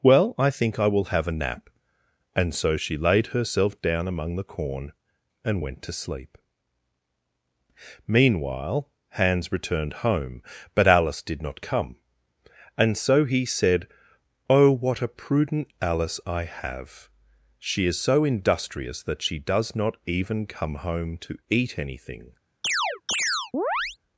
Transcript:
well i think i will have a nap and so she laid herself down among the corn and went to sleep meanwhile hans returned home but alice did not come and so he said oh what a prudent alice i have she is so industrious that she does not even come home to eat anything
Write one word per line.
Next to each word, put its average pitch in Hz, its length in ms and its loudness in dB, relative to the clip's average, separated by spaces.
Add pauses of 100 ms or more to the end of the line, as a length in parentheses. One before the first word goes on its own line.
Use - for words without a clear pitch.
well 151 340 8
i 139 120 2
think 117 300 -2
i 107 80 4
will 101 180 2
have 82 220 0
a 87 40 -2
nap 69 380 -6 (680)
and 85 200 0
so 78 220 0
she 76 200 -4
laid 90 300 4
herself 104 540 0
down 85 260 0
among 85 280 -4
the 95 80 -4
corn 69 500 -6 (500)
and 104 200 0
went 71 200 -6
to - 100 -10
sleep - 460 -10 (1700)
meanwhile 98 840 2 (200)
hans 92 420 0
returned 80 560 -4
home 67 340 -2 (320)
but 95 140 4
alice 85 340 6
did 76 200 -6
not 73 180 -8
come 104 380 -4 (800)
and 113 200 2
so 143 280 4
he 127 200 0
said 90 420 0 (640)
oh 139 220 8
what 127 300 -2
a 123 80 -2
prudent 147 580 -2 (140)
alice 82 440 0
i 85 200 -4
have - 640 -12 (480)
she - 280 -2
is 87 140 0
so 143 240 2
industrious 92 800 -2
that - 180 -4
she - 160 -4
does 95 380 -2
not 107 300 -2
even 95 420 -2
come 78 280 -6
home 85 420 -4
to - 200 -12 (120)
eat 120 280 0
anything 64 540 -12 (1900)